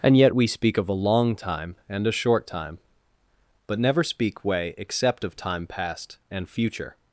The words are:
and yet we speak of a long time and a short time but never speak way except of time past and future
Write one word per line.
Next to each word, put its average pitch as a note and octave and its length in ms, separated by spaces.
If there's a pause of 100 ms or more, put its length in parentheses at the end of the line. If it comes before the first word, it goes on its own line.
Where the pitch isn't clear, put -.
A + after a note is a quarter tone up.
and C3+ 160
yet C3 180
we A#2+ 140
speak - 300
of G2 100
a G2+ 60
long A2 420
time F2 400 (140)
and G#2 180
a A2+ 40
short A#2 360
time D#2+ 320 (880)
but G#2 120
never C#3 240
speak - 420
way F2 320
except - 460
of F#2+ 120
time F2 320
past - 500 (140)
and F#2+ 180
future - 480 (160)